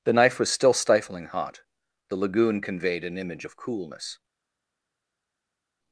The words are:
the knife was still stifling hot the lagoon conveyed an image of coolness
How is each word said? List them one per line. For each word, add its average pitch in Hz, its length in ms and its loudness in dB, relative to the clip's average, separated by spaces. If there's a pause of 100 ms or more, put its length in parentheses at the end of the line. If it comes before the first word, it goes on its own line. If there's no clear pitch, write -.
the 117 100 2
knife 123 260 6
was 110 120 0
still 127 220 4
stifling 92 540 0
hot 78 340 -8 (480)
the 101 60 -4
lagoon 101 440 0
conveyed 90 440 -4
an 87 160 -8
image 90 260 -10
of - 140 -16
coolness - 640 -10 (1700)